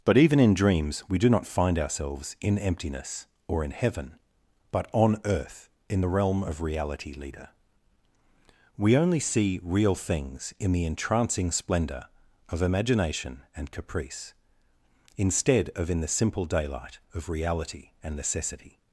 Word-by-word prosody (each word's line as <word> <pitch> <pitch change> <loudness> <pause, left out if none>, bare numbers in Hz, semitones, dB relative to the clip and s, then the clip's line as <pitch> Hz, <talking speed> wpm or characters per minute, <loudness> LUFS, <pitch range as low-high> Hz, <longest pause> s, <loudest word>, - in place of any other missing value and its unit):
But - - +6
even 150 0 +8
in 115 -6 +8
dreams 90 -7 +2
we 95 - +1
do 120 +6 +5
not 120 -5 +4
find 90 -1 +1
ourselves 70 -1 -4
in 100 +1 +1
emptiness 85 -8 -5 0.2
or 80 -1 -1
in 70 - -6
heaven, - - -4 0.5
but - - -2
on 110 -1 +4
earth, 95 -9 -4 0.2
in 95 -2 0
the 90 - +1
realm 95 +1 +1
of 85 -3 -7
reality; 75 -2 -5
leader 70 -1 -14 1.3
we 105 +4 +6
only 165 +3 +4
see 100 -8 +1
real 95 +3 +2
things 70 -8 -5
in 95 -3 -1
the 90 -1 +1
entrancing 95 +2 0
splendour 85 -2 -1 0.4
of 85 - -6
imagination 90 - 0
and - - -10
caprice, - - -9 0.8
instead 95 -2 +3
of 85 - -4
in 90 -2 0
the 80 - -4
simple 105 -2 +1
daylight 75 -4 -4
of 80 -3 -9
reality 80 0 -4
and 80 -1 -8
necessity. 70 - -4
90 Hz, 145 wpm, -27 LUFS, 80-100 Hz, 1.3 s, even